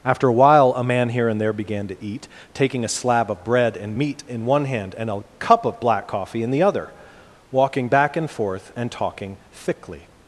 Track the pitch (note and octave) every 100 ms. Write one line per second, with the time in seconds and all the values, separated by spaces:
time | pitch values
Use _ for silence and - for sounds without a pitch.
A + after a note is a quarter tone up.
0 | B2+ B2+ C3 A#2 C#3 D3+ C3 B2+ B2 B2
1 | A#2+ A#2+ A#2 G#2+ G#2+ G#2+ G#2 G#2 G2+ F#2
2 | G#2 A2 - - - - C3+ B2+ A2 -
3 | B2 A#2+ A2 G2+ A2+ B2 A#2+ F#2+ G#2 G#2+
4 | D3 - - A#2+ A2+ C#3+ C#3 A#2+ F#2+ F#2+
5 | A2+ G2+ - - - A#3 - - A#2+ G2+
6 | - G#2 F#2 A#2 A2+ C#3 G3 C3 D#2 -
7 | - - - - _ C3 C3+ C#3 A#2+ C#3
8 | D3 E3 D#3+ - G#2 F#2 - A#2+ A#2+ -
9 | G2 - G2 G2 - - - - - D#2
10 | - -